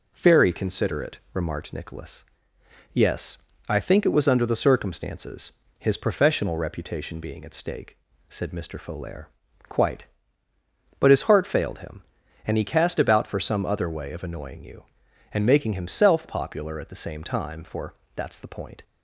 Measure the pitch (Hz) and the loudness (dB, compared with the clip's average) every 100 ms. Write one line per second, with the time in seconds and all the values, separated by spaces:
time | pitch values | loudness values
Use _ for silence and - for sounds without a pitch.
0 | _ _ 175 165 101 - 95 - 101 78 | _ _ 6 8 6 2 -4 -2 -2 -2
1 | 64 - _ 92 85 76 - 82 - - | -6 -12 _ -4 -2 -4 -6 -10 -10 -12
2 | - - _ _ _ _ _ - _ 127 | -12 -16 _ _ _ _ _ -20 _ 2
3 | 101 65 - - _ _ - 104 - 196 | 2 2 -6 -10 _ _ -2 -2 4 4
4 | 202 151 143 127 117 117 143 131 101 85 | 4 2 4 2 2 2 4 4 2 -6
5 | 80 87 - - - _ _ _ 113 101 | -8 -8 -10 -10 -12 _ _ _ -2 0
6 | 113 - 151 - 98 82 78 - - 80 | -2 2 2 2 -2 0 -2 -4 -6 -6
7 | - 82 78 69 76 - - 62 - _ | -6 -8 -8 -10 -10 -10 -8 -8 -12 _
8 | _ _ _ - 80 85 - 78 - 76 | _ _ _ -6 -4 -6 -8 -10 -8 -8
9 | 58 50 - _ _ _ _ - 95 64 | -8 -10 -14 _ _ _ _ 2 2 0
10 | - _ _ _ _ _ _ _ _ _ | -14 _ _ _ _ _ _ _ _ _
11 | 139 139 - 202 180 104 71 - - - | 6 6 8 4 6 0 0 -6 -14 -16
12 | _ _ _ _ - 110 107 160 170 - | _ _ _ _ 0 0 2 2 2 2
13 | - 107 - 98 - 104 80 82 85 80 | 4 4 2 -2 0 0 0 0 -2 -4
14 | 71 85 87 82 69 64 - - - _ | -6 -6 -6 -6 -8 -10 -14 -16 -20 _
15 | _ _ _ 107 107 147 113 95 87 - | _ _ _ 0 2 2 0 -4 -4 4
16 | 208 160 - 85 73 - 76 78 - - | 4 4 -2 -6 -6 -6 -6 -8 -8 -8
17 | - 78 78 120 76 80 82 85 76 _ | -8 -8 -4 -4 -4 -10 -10 -8 -8 _
18 | _ - 73 - - - 73 - _ _ | _ -10 -10 -10 -12 -12 -12 -14 _ _